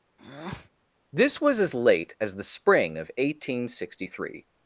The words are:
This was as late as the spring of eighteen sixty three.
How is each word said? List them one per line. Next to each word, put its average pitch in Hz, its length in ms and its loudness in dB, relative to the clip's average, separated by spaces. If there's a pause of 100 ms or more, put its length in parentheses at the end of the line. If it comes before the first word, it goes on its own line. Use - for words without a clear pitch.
(1120)
This 247 300 2
was 285 180 2
as 175 140 2
late 110 460 4
as 101 160 -4
the 98 80 -8
spring 110 520 2
of 80 220 -8
eighteen 131 500 -4
sixty - 360 -8
three. 82 440 -12 (200)